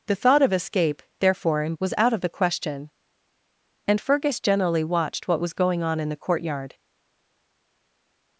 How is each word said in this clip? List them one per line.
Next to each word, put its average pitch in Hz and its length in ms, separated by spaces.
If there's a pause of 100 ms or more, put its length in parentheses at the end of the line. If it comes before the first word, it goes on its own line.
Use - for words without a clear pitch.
The 196 80
thought 277 260
of 240 100
escape, 175 520 (160)
therefore, 165 440
in 160 160
was 185 200
out 233 160
of 180 60
the 175 100
question; 151 580 (960)
and 208 140
Fergus 285 400
generally 180 420
watched 165 460
what 175 100
was 170 140
going 180 300
on 160 180
in 151 80
the 151 80
courtyard. 156 600 (1600)